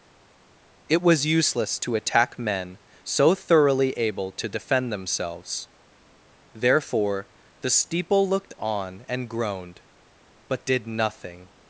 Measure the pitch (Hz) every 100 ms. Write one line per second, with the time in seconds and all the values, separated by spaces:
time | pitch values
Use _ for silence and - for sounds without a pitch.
0 | _ _ _ _ _ _ _ _ - 165
1 | 175 160 147 160 151 123 107 - - 110
2 | - 120 123 - 113 95 90 92 _ -
3 | - - 143 190 - 165 143 135 135 -
4 | 113 101 95 - 110 104 - 131 127 101
5 | 92 - 87 85 - - - _ _ _
6 | _ _ _ _ _ 113 123 147 - 117
7 | 101 98 98 _ _ _ 127 - - 170
8 | 170 196 196 190 - - 110 104 92 92
9 | 123 127 123 113 110 95 90 87 _ _
10 | _ _ _ _ _ 127 - 131 110 113
11 | 110 - 92 87 90 _